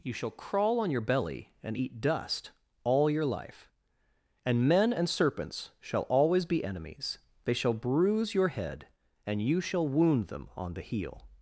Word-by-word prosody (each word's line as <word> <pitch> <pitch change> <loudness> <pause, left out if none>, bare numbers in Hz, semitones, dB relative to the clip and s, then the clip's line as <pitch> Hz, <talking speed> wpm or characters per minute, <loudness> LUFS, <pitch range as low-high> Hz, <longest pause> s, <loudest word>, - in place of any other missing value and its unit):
You 125 - -5
shall 115 +1 -5
crawl 210 - +1
on 210 -7 0
your 125 -4 0
belly 125 +3 -2
and 110 +1 -6
eat 125 -3 -5
dust - - -1 0.3
all 135 +5 +4
your 155 +1 +1
life, 130 - -6 0.8
and 125 0 +3
men 200 +9 +6
and 175 -5 0
serpents - - -1
shall - - -2
always 160 +8 +4
be 165 -1 0
enemies. 90 -4 -6 0.3
They 120 - +1
shall 120 -1 +1
bruise 185 - +2
your 190 -2 +4
head, 75 - -7 0.4
and 105 0 -2
you 150 +11 +2
shall 170 -2 0
wound 145 - +4
them - - -11
on 90 -1 -7
the - - -8
heel." 65 - -7
135 Hz, 175 wpm, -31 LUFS, 115-175 Hz, 0.8 s, men